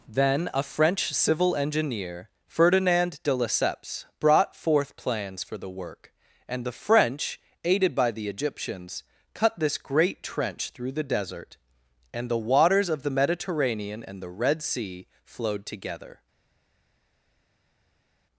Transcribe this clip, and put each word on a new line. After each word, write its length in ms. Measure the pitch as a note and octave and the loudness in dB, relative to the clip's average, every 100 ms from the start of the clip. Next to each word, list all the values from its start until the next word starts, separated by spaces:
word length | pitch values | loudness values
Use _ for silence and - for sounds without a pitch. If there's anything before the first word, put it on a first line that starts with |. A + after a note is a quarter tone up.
| - | -4
Then 420 | A2+ C3+ C#3 F3 | 2 2 2 0
a 100 | C#3 | -2
French 500 | - - D#3 F#3+ - | -4 2 2 2 -4
civil 420 | - - D#3 F3+ | -2 0 2 2
engineer, 720 | E3 D3+ D3+ D#3 A2 F2+ F2 G2+ _ _ | 2 0 0 -2 -4 -4 -8 -12 _ _
Ferdinand 720 | - E3+ F#3+ F#3 F3 F3+ D#3 | 4 6 6 4 2 0 -2
de 80 | - | 0
Lesseps, 720 | C3 A#2 - A2 - - - - _ | 0 0 0 -2 -2 -12 -12 -14 _
brought 360 | D3+ D#3 F#3+ | 4 4 4
forth 400 | - - D3 C#3 | -2 2 2 2
plans 480 | - C3 A2 G2 F#2+ | -6 -4 -2 -4 -8
for 140 | - G#2 | -10 -8
the 120 | F#2+ | -8
work; 420 | F#2 F2 - - _ _ _ - | -8 -10 -12 -20 _ _ _ -8
and 180 | B2+ | -6
the 60 | B2 | -6
French, 680 | - - A3 B2+ C#3+ - - _ _ | -8 4 4 4 -2 -8 -10 _ _
aided 300 | E3+ G3 F#3 | 0 2 2
by 160 | C3 B2 | 2 0
the 160 | A2 G#2 | 0 -6
Egyptians, 760 | G2 C#3+ - - F#2+ F2+ - _ _ _ | -4 -6 -4 -8 -8 -10 -14 _ _ _
cut 260 | - A3 - | 0 0 2
this 180 | D3 - | -2 -2
great 460 | - C#3 F3+ - | -2 2 2 -2
trench 480 | - - A2+ F2 - | -8 -4 -4 -4 -10
through 200 | - B2 | -6 -6
the 120 | C#3 | -4
desert, 540 | C#3 A#2 F#2 F2 - - _ _ _ _ _ | -2 -2 -2 -10 -12 -20 _ _ _ _ _
and 180 | A#2 B2 | -8 -2
the 80 | A#2 | -2
waters 520 | A2 C3 E3 G3 F#3 | 2 4 6 4 2
of 140 | D3+ | -2
the 80 | C#3+ | -2
Mediterranean 920 | C3+ C#3 E3+ - D#3 C3 G#2+ G#2 G#2+ | 0 0 0 -2 0 0 0 -6 -8
and 200 | - G2 | -10 -10
the 80 | F2+ | -10
Red 320 | F#2 B2 D#3+ | -2 0 0
Sea 440 | - C3+ G2+ F2+ - _ | -4 -4 -6 -8 -14 _
flowed 440 | _ - A2+ G#2 G2+ | _ -6 -4 -4 -8
together. 540 | G2 F#2+ E2+ D2 - _ _ _ _ _ _ _ _ _ _ _ _ _ _ _ _ _ _ _ _ _ | -10 -8 -8 -12 -16 _ _ _ _ _ _ _ _ _ _ _ _ _ _ _ _ _ _ _ _ _